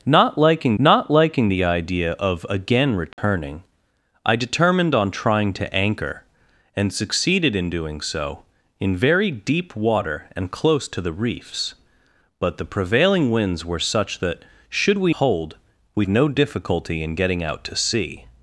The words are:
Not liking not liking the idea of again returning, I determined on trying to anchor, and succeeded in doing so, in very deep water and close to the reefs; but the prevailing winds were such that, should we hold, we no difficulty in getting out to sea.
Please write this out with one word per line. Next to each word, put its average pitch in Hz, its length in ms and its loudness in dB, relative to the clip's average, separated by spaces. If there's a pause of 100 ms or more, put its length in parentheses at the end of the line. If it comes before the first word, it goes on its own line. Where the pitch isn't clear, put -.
Not 185 300 4
liking 151 420 4
not 175 300 4
liking 147 420 4
the 92 140 2
idea 87 500 0
of 92 360 -2
again 120 460 0
returning, 85 680 -4 (640)
I 113 100 4
determined 165 600 0
on 101 160 2
trying 104 440 0
to - 180 -6
anchor, 95 500 -2 (520)
and 101 160 0
succeeded 156 640 0
in 87 140 -2
doing 80 320 -6
so, 73 440 -8 (340)
in 98 180 0
very 170 320 2
deep 151 460 -4
water 101 500 -2 (100)
and 92 160 -6
close 156 380 0
to - 120 -8
the 87 120 -4
reefs; 95 600 -6 (640)
but 87 180 -2
the 87 80 -8
prevailing 131 640 2
winds 98 340 0
were 85 160 -4
such - 420 -2
that, 87 240 -4 (220)
should - 320 0
we 185 220 0
hold, 87 380 -2 (360)
we 104 120 0
no 113 220 4
difficulty 90 720 -2
in 80 140 -4
getting 90 260 0
out 78 220 -6
to - 120 -10
sea. 76 500 -4 (160)